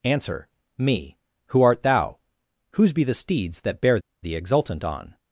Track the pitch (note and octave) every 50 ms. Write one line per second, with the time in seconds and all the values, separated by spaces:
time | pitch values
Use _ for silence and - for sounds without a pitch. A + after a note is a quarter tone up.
0 | - B2 C#3+ C#3+ - - E2+ C2+ - _ _ _ _ _ _ - B2+ C#3 B2+ F2+
1 | C#2 C#2 _ _ _ _ _ _ _ _ - B2+ B2+ B2 B2 - - C3+ C3+ A2
2 | D2+ G#1+ - _ _ _ _ _ _ _ _ _ _ _ - - A3 F#3+ C#3 D#3+
3 | C#3+ B2 B2 - - - F#3+ C3+ F#2 F2 E2 - - G#2+ F2+ - - B2+ B2 G#2
4 | - _ _ _ - E2+ D#2+ E2 F2 F#2 C3 D3+ - - E2+ D2+ E2+ E2 D2+ B1
5 | G1+ - - _ _ _